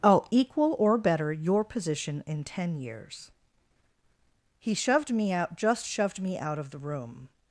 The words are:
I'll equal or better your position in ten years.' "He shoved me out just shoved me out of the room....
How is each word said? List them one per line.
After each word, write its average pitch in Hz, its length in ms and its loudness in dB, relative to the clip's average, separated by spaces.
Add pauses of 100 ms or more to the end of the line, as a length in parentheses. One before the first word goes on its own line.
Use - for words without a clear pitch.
I'll 196 280 8
equal 302 480 4
or 214 180 4
better 160 360 2
your 180 300 0
position 156 640 -4
in 151 180 -6
ten 175 340 -6
years.' 113 540 -14 (1300)
"He 220 140 -2
shoved 262 400 0
me 214 200 0
out 175 220 -2
just 220 300 0
shoved 202 360 -4
me 190 160 -4
out 151 220 -6
of 139 100 -10
the 143 100 -16
room.... 131 500 -10 (200)